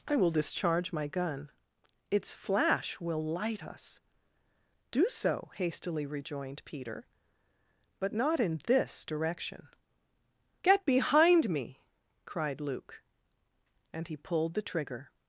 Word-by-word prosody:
"I 295 Hz, -, +2 dB
will 185 Hz, -10 st, +4 dB
discharge 165 Hz, +3 st, +1 dB
my 155 Hz, -3 st, -2 dB
gun. 150 Hz, -3 st, -3 dB, 0.6 s
Its 205 Hz, -1 st, +1 dB
flash 195 Hz, +1 st, +1 dB
will 165 Hz, -3 st, -2 dB
light 195 Hz, +8 st, -3 dB
us." -, -, -6 dB, 0.9 s
"Do 305 Hz, -, +4 dB
so," -, -, 0 dB
hastily 170 Hz, -4 st, -2 dB
rejoined 140 Hz, -1 st, -7 dB
Peter. 130 Hz, -7 st, -9 dB, 0.9 s
"But 195 Hz, +1 st, -1 dB
not 280 Hz, +9 st, +1 dB
in 165 Hz, -9 st, +1 dB
this 255 Hz, +2 st, +2 dB
direction." 160 Hz, +2 st, -4 dB, 0.9 s
"Get 390 Hz, 0 st, +6 dB
behind 305 Hz, -, +6 dB
me," 135 Hz, -5 st, -4 dB, 0.4 s
cried 150 Hz, -2 st, -3 dB
Luke. 140 Hz, -3 st, -7 dB, 0.9 s
And 165 Hz, 0 st, -6 dB
he 155 Hz, -, -6 dB
pulled 165 Hz, +2 st, -2 dB
the 210 Hz, -, 0 dB
trigger. 135 Hz, -, -5 dB
165 Hz, 120 wpm, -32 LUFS, 150-210 Hz, 0.9 s, Get